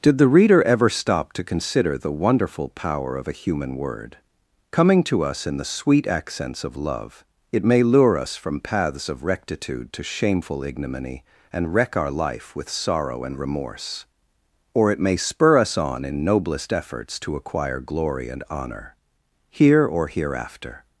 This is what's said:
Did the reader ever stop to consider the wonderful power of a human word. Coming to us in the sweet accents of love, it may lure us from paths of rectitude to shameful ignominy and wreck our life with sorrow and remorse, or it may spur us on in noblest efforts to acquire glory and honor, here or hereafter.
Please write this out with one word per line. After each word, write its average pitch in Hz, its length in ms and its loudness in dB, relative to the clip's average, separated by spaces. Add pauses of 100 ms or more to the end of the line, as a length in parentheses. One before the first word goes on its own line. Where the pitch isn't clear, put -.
Did 139 160 6
the 139 100 8
reader 180 360 8
ever 117 260 4
stop - 440 0
to - 100 -6
consider 85 520 -2
the 67 160 -6
wonderful 82 580 0
power 69 460 -6
of 65 120 -8
a 76 120 -10
human 71 360 -4
word. 60 420 -8 (540)
Coming 190 320 6
to 92 200 0
us 71 220 -4
in 73 120 -4
the 69 80 -6
sweet - 420 2
accents - 560 -6
of 65 120 -8
love, 67 480 -8 (280)
it 107 120 0
may 123 200 6
lure 120 340 6
us 65 180 -6
from 73 260 -6
paths 80 480 -4
of 65 140 -8
rectitude 71 680 -6
to - 80 -10
shameful 85 640 -2
ignominy 65 600 -8 (300)
and 85 220 -4
wreck 120 200 0
our 78 140 -2
life 71 460 -6
with 69 120 -10
sorrow 67 560 -4
and 67 140 -8
remorse, 67 680 -8 (680)
or 107 160 4
it 104 100 0
may 92 180 2
spur 156 420 4
us - 180 0
on 67 260 -4
in 71 220 -4
noblest 90 480 0
efforts - 460 -8
to - 160 -6
acquire 69 440 -6
glory 67 480 -4
and 64 220 -10
honor, 62 460 -10 (560)
here 147 340 6
or 80 220 -2
hereafter. 64 760 -8 (180)